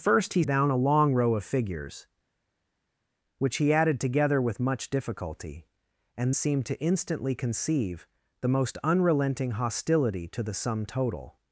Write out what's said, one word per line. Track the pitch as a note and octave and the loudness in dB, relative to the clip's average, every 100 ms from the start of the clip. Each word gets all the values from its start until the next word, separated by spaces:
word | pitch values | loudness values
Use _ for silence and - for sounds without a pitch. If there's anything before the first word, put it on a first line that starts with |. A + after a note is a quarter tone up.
First | G3+ A3 - | 4 2 2
he | F#3 C3+ | 0 2
down | C#3 C#3+ | 2 2
a | B2+ | 2
long | C3+ D3+ D3 | 2 4 4
row | B2+ A#2+ | 4 2
of | A2 | 0
figures, | - C3+ G#2+ E2 C#2 - - _ _ _ _ _ _ _ _ _ _ _ _ _ | 0 -2 -2 -6 -8 -12 -20 _ _ _ _ _ _ _ _ _ _ _ _ _
which | C3+ - | -2 2
he | D3 | 2
added | D#3 D#3+ C3+ | 4 2 2
together | C3 C3+ D3 C#3 | 0 2 2 2
with | A#2+ G#2 | 0 0
much | B2+ C3 - | -2 -2 -2
difficulty, | C3+ A#2+ - E2+ D#2 D#2+ D2+ - _ _ _ _ - | -4 -4 -6 -8 -8 -12 -12 -18 _ _ _ _ -4
and | B2+ | -2
seemed | B2+ D3+ C#3+ | 0 0 -2
to | B2 C3+ | -2 -2
instantly | D#3+ F#3 - E3 C3+ | 0 -2 -2 -4 -2
conceive | B2+ B2 A2 - D#3 G2 F2 - _ _ _ | -2 -2 -2 -2 0 0 -4 -12 _ _ _
the | B2 | 0
most | C3 B2+ - | 0 0 -2
unrelenting | D3+ F3+ F3+ D3 C#3 C3 C3 | 0 2 4 4 2 0 -2
hostility | A2 B2 - - D#3+ B2 F#2+ E2+ | -2 -2 -4 2 2 2 0 -6
to | - | -6
the | G#2+ | -6
sum | G2 B2 A2 | -4 -2 -2
total. | G#2 C3 B2+ D#2+ B1+ _ _ | -4 -2 -2 -4 -12 _ _